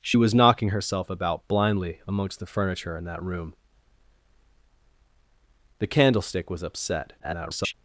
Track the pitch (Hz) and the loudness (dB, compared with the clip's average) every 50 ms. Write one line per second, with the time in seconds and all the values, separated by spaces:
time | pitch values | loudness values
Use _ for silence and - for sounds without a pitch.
0 | - - - 120 117 113 110 120 120 120 117 - 113 101 101 101 - - 101 95 | -2 2 4 4 4 6 6 8 8 8 6 6 0 0 0 -2 -4 -4 -4 -4
1 | 92 - 95 90 92 85 82 - _ _ 101 101 104 107 104 98 92 87 82 - | -4 -6 -6 -4 -2 -4 -4 -4 _ _ 2 4 4 4 2 0 -2 -4 -8 -10
2 | - - 98 101 98 92 - - 110 - - 107 98 95 90 - - 87 82 82 | -8 -6 -4 -4 -4 -4 -6 -10 -12 -6 -4 -2 -2 -2 -4 -6 -8 -10 -10 -8
3 | 85 85 85 82 85 92 90 87 82 80 - _ _ _ _ _ _ _ _ _ | -10 -10 -10 -8 -8 -6 -6 -6 -8 -10 -14 _ _ _ _ _ _ _ _ _
4 | _ _ _ _ _ _ _ _ _ _ _ _ _ _ _ _ _ _ _ _ | _ _ _ _ _ _ _ _ _ _ _ _ _ _ _ _ _ _ _ _
5 | _ _ _ _ _ _ _ _ _ _ _ _ _ _ _ _ 110 - - 147 | _ _ _ _ _ _ _ _ _ _ _ _ _ _ _ _ -6 0 2 4
6 | 139 135 120 104 - - - 95 85 - 92 85 87 78 - - - - 87 80 | 4 6 4 2 -2 -2 -6 -6 -6 -6 -8 -8 -8 -8 -8 -8 -6 -4 -4 -4
7 | - - - _ - - 85 92 - - - - - - - _ | -6 -8 -16 _ -10 -10 -8 -8 -8 -8 -6 -6 -6 -6 -6 _